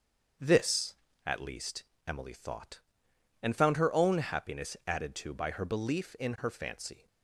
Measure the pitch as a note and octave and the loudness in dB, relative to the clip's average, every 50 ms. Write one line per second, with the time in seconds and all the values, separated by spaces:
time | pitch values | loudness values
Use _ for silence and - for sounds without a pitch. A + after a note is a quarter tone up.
0 | _ _ _ _ _ _ _ _ C3 C#3 E3+ - - - - - - - - _ | _ _ _ _ _ _ _ _ 6 8 8 8 8 4 0 0 -2 -4 -8 _
1 | _ _ _ _ _ - C2 G#1+ C2+ C#2 C2 A#1 - - - - - _ _ _ | _ _ _ _ _ -4 -4 -4 -4 -10 -8 -8 -8 -8 -8 -10 -14 _ _ _
2 | _ - D#2 C#2 B1+ B1+ A#1+ - - - A#1 - - _ - - _ _ _ _ | _ -8 -6 -6 -8 -12 -14 -10 -8 -8 -8 -8 -10 _ -20 -20 _ _ _ _
3 | _ _ _ _ _ _ _ _ - A#2 A2+ - - D3+ D3 D3+ E3 - - D#3 | _ _ _ _ _ _ _ _ -4 -4 4 6 6 6 6 4 2 2 4 4
4 | E3+ F#3 F#3 E3+ B2+ - - D2 - - C#2+ C#2+ C#2 - - - _ - E2 D#2+ | 4 6 4 2 0 0 -2 -4 -4 -4 -8 -6 -6 -8 -10 -8 _ -4 -2 -2
5 | D#2 D2 - - - - C#2+ - D#2 D#2 D#2 - F#2+ F2 A2 G#2+ A2 A#2 D3 F3+ | -4 -6 -8 -8 -8 -8 -6 -4 -4 -4 -2 -4 -4 -2 -2 -2 0 -2 -2 -2
6 | F#3 - - - C3+ B2 A#2 - - A#2 - - - B1 A1 - - - - - | -4 -8 -10 -6 -6 -6 -4 -4 -6 -6 -6 -4 -8 -8 -8 -8 -12 -12 -12 -14
7 | _ _ _ _ | _ _ _ _